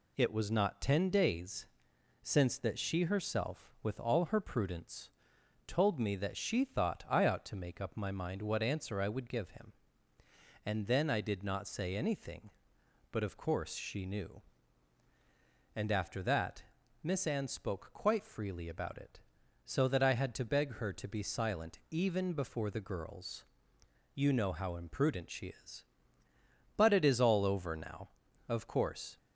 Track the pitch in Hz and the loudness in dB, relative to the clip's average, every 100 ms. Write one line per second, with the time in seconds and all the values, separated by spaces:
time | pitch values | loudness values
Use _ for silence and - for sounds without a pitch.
0 | _ - 127 110 101 110 101 - - 147 | _ 0 2 2 0 2 2 0 2 2
1 | 185 202 165 85 90 - - _ _ _ | 4 4 4 2 -6 -10 -12 _ _ _
2 | _ _ - 147 131 - 113 - - 165 | _ _ 2 4 4 4 -2 0 -2 0
3 | 170 202 - 104 90 90 - - 110 - | 2 0 0 -2 -2 -6 -16 -4 -4 -2
4 | 110 143 175 214 - 123 95 85 - - | 2 2 2 0 0 -2 0 -4 -8 -14
5 | - _ _ _ _ _ - - 202 156 | -16 _ _ _ _ _ -4 2 2 4
6 | 107 98 98 - - 233 269 - 87 - | 0 0 -4 -4 -2 0 0 2 2 0
7 | - 139 180 92 - 98 87 - 95 - | 0 4 4 2 -4 -6 -6 -6 -8 -4
8 | 98 98 90 95 104 107 110 151 - 98 | -2 -2 -4 -4 0 0 2 -2 -2 -2
9 | 101 120 120 120 92 - 107 _ _ _ | -2 -2 -4 -4 -6 -12 -18 _ _ _
10 | _ _ _ - - - - 110 101 131 | _ _ _ -20 -20 -8 -2 -2 2 2
11 | 156 110 104 95 98 98 101 - 92 98 | 4 0 0 -2 0 -2 -4 -4 -2 0
12 | 175 208 - 82 107 _ _ _ _ _ | 0 -2 -6 -12 -14 _ _ _ _ _
13 | _ 113 104 - - 131 78 - - 101 | _ -2 -2 -2 0 0 -2 -8 -6 -6
14 | 92 101 87 - - _ _ _ _ _ | -4 -4 -6 -12 -20 _ _ _ _ _
15 | _ _ _ _ _ _ _ - 104 98 | _ _ _ _ _ _ _ -4 2 2
16 | 90 98 92 135 90 - - _ _ _ | 0 -4 0 0 0 -6 -20 _ _ _
17 | 151 185 160 143 139 - 117 98 - - | -4 -2 -2 -2 -4 -6 -4 -4 -8 0
18 | 208 220 - - 101 87 82 85 87 - | 2 2 -4 -6 -4 -4 -6 -6 -6 -8
19 | - - - _ _ _ - - 131 131 | -14 -20 -20 _ _ _ -4 0 2 4
20 | 131 123 135 - 117 143 147 120 107 90 | 4 4 0 -2 0 0 0 -4 -4 -4
21 | 101 107 98 - 113 87 82 - _ 165 | -6 -4 -4 -2 -2 -2 -6 -12 _ -2
22 | 190 175 185 151 131 120 107 104 98 87 | 0 0 -2 -2 -4 -2 -2 -4 -4 -6
23 | 82 87 - - - _ _ _ _ _ | -6 -10 -12 -14 -18 _ _ _ _ _
24 | _ - 139 131 98 82 92 85 85 - | _ 0 2 4 2 0 -4 -4 -8 0
25 | 151 92 85 - 92 - - - _ _ | 0 0 -8 -10 -10 -12 -16 -18 _ _
26 | _ _ _ _ _ _ _ - 214 202 | _ _ _ _ _ _ _ 4 6 8
27 | 147 117 120 107 98 98 87 80 80 - | 6 6 6 6 4 2 -2 -4 -6 -10
28 | 95 _ _ _ - 117 - 135 104 - | -14 _ _ _ -4 -4 0 0 0 -2
29 | - - _ | -14 -16 _